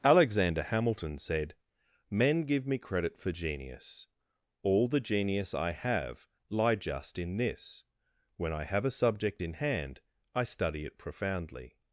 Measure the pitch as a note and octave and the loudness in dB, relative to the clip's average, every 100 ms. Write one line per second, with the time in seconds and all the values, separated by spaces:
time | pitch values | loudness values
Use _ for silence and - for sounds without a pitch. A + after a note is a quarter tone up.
0 | C#3 F3 C#3 G#2 F2+ D#2+ D2+ A2 A#2 A2 | 8 8 8 4 4 2 0 2 2 0
1 | D#2 D2 - D#2+ D2+ - _ _ _ _ | -4 -6 -2 -2 -2 -10 _ _ _ _
2 | _ G2+ C3 E3 C#3+ C#3+ C3 C3 - F#2 | _ 2 4 4 2 0 0 -4 -2 0
3 | E2+ - F#2+ E2+ E2 C#2+ C2+ B1+ - - | 0 -2 -6 -4 -4 -6 -8 -12 -10 -12
4 | - _ _ _ _ _ G2 G2 A#2+ C#3+ | -14 _ _ _ _ _ 2 4 4 0
5 | A2+ G#2 G2 G2 F#2+ D2 E2+ E2+ B2+ G#2+ | 0 0 0 -2 -2 -2 -2 -2 -2 -2
6 | B1+ A#1+ - _ _ G#2+ A2+ G#2+ E2 C#2 | -4 -10 -18 _ _ 0 2 2 -2 -4
7 | - - F2 G2 A#2+ - - - _ _ | -6 -6 -4 -2 -2 -4 -12 -14 _ _
8 | _ _ _ - E2 D#2 D2+ G2+ B2+ - | _ _ _ -6 -4 -4 -2 -2 -2 2
9 | A#2+ G#2+ G#2+ - E2+ E2 D3 A2 C#2 C2 | 2 2 -4 -2 -6 -2 -2 -2 -4 -10
10 | _ _ _ B2 A#2+ - E2+ D#2 D2+ - | _ _ _ -4 -4 -2 -2 -2 -8 -8
11 | D#2+ - G2 F#2 E2 B1+ B1 _ _ | -12 -4 -2 -2 -4 -10 -14 _ _